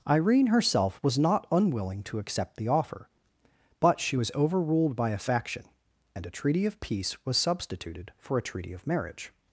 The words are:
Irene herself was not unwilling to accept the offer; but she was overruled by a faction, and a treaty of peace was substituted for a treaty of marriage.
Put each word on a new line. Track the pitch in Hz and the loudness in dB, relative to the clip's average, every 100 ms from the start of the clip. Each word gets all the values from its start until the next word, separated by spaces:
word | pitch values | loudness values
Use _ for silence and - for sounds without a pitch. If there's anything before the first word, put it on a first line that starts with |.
| - | 2
Irene | 151 175 262 262 | 2 4 4 6
herself | 233 - 113 98 - | 4 4 2 0 0
was | 139 127 | 0 2
not | 156 202 - | 2 2 2
unwilling | 170 202 120 95 98 | 2 2 0 -4 -6
to | 98 110 | -6 -8
accept | 98 - 92 - | -4 -4 -6 -4
the | 110 | 0
offer; | 151 - - - _ _ _ _ _ _ _ | 0 0 -10 -16 _ _ _ _ _ _ _
but | 170 - | 4 4
she | - | -2
was | 131 113 | -2 -2
overruled | - 151 185 156 160 160 | 2 2 2 2 2 2
by | 117 117 | 0 -2
a | 104 | -2
faction, | - 120 - - - _ _ _ _ | 0 0 -2 -12 -14 _ _ _ _
and | 95 | -12
a | 85 | -12
treaty | - 143 156 | -4 -2 0
of | 208 - | -2 -6
peace | - 104 92 - | -6 -4 -6 -8
was | - 127 | -4 -2
substituted | 170 175 - 92 85 82 90 _ | -2 -2 -6 -10 -10 -12 -16 _
for | - 127 | -4 -2
a | |
treaty | - 95 87 | -2 -8 -8
of | 90 143 | -8 -4
marriage. | 165 85 - - _ _ | -4 -4 -12 -18 _ _